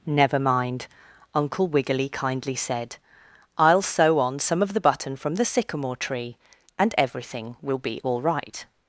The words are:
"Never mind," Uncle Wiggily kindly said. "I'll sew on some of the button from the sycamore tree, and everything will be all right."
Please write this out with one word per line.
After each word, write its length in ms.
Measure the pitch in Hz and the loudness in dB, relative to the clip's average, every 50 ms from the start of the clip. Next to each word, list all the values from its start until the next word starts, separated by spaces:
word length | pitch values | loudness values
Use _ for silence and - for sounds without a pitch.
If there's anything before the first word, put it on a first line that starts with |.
| _ | _
"Never 340 | 160 147 147 143 131 - 139 | 0 4 4 4 4 4 2
mind," 480 | 139 131 127 127 123 123 123 127 - - - - - - - - - _ _ | 2 2 2 2 0 -2 -6 -8 -10 -12 -16 -20 -20 -20 -20 -20 -20 _ _
Uncle 340 | 151 147 143 - - 190 | 0 0 0 0 -2 -2
Wiggily 420 | 175 147 143 131 - 135 131 139 139 | 2 2 0 0 0 -2 -2 -2 -4
kindly 460 | - - 139 131 131 131 - 139 131 | -6 -4 -4 -2 -4 -4 -4 -6 -6
said. 420 | 127 - - 127 120 120 117 - - _ _ _ _ _ _ _ _ _ _ _ | -6 -4 -4 -4 -6 -6 -10 -14 -20 _ _ _ _ _ _ _ _ _ _ _
"I'll 240 | - 160 160 170 196 | 4 6 6 6 6
sew 380 | 190 - - - 160 156 165 147 | 2 0 2 4 4 6 6 4
on 200 | 127 127 135 143 | 2 0 -2 -4
some 220 | - - 170 170 | -2 0 2 0
of 120 | 202 196 202 | 0 0 -2
the 80 | 214 | 2
button 360 | - 147 143 - - 143 135 | 2 2 2 2 -6 -8 -8
from 180 | - - 151 165 | -4 -4 -4 -2
the 80 | 190 240 | 0 -2
sycamore 520 | - - 247 208 - - 151 139 127 127 | 0 0 -2 -2 -2 -6 -6 -4 -6 -6
tree, 400 | _ - - 135 123 120 120 117 _ _ _ - _ _ _ _ - | _ -6 -6 -4 -6 -6 -8 -12 _ _ _ -20 _ _ _ _ 0
and 160 | 196 220 - | 0 2 4
everything 600 | - 139 127 - 127 - - - 120 110 117 120 _ | 2 2 2 0 -10 -10 -8 -10 -10 -10 -10 -12 _
will 180 | 156 139 135 131 | -4 -4 -4 -2
be 220 | 131 131 113 - | -4 -6 -8 -4
all 200 | - 135 123 120 | -2 -2 -2 0
right." 420 | 131 160 160 139 - - - - - _ _ _ _ | 0 -2 -2 -2 -6 -8 -16 -16 -16 _ _ _ _